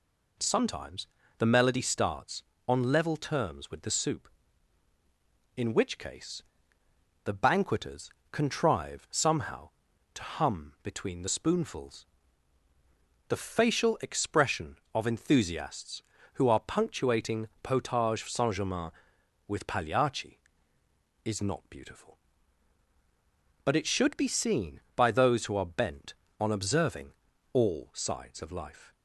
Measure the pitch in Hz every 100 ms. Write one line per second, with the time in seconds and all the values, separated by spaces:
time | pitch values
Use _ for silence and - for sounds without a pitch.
0 | _ _ _ _ - 208 247 73 71 -
1 | - _ _ _ 117 123 127 123 - -
2 | 98 73 - - _ _ - 127 123 151
3 | 165 156 - 151 95 69 - 78 - -
4 | - 85 _ _ _ _ _ _ _ _
5 | _ _ _ _ _ - 117 123 - -
6 | - - - - _ _ _ _ _ _
7 | _ _ - 98 127 180 190 107 69 69
8 | - _ _ - 147 - 170 110 71 71
9 | - - 156 156 101 62 78 _ _ _
10 | _ - - - 151 90 73 _ 104 -
11 | 98 87 95 - 160 180 143 78 71 -
12 | _ _ _ _ _ _ _ _ _ _
13 | _ _ _ 104 - - 233 - 226 220
14 | - - - 160 131 - 78 71 _ 113
15 | 113 113 - 143 90 82 69 - - -
16 | _ _ - - 127 107 - - 220 -
17 | 127 113 - 110 110 _ - 131 - 120
18 | 113 110 - - 117 95 95 92 82 -
19 | _ _ _ _ - 101 - 98 78 101
20 | 143 - 78 _ _ _ _ _ _ _
21 | _ _ 110 104 101 80 _ 71 65 -
22 | - _ _ _ _ _ _ _ _ _
23 | _ _ _ _ _ _ - 151 - -
24 | 285 - 269 - 233 165 82 67 _ -
25 | 120 110 127 120 - 101 90 - 107 69
26 | - - _ _ 107 107 98 151 151 -
27 | 69 _ _ _ _ 127 110 78 60 -
28 | - 67 67 - 78 87 76 - - _